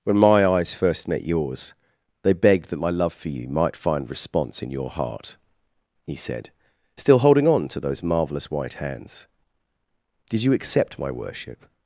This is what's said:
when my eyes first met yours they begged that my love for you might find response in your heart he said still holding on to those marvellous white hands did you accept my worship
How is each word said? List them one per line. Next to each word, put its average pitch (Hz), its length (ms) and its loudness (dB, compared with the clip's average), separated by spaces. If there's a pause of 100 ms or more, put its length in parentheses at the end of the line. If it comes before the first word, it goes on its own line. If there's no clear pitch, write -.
when 101 140 2
my 104 280 6
eyes 92 280 2
first - 340 -2
met 87 160 -4
yours 76 500 -4 (500)
they 98 100 4
begged 95 360 4
that 80 100 -6
my 85 100 -2
love 87 240 0
for - 160 -10
you 64 180 -8
might 78 280 -2
find 71 340 -2
response 65 520 -2
in 65 100 -8
your 67 180 -8
heart 62 480 -8 (680)
he 73 100 -8
said - 360 -8 (460)
still 131 220 6
holding 143 280 6
on 113 220 2
to - 100 -8
those 69 240 -6
marvellous 80 480 -2
white 71 240 -6
hands - 520 -12 (1000)
did 110 140 0
you 131 100 4
accept - 460 0
my 69 120 -6
worship 60 540 -12 (200)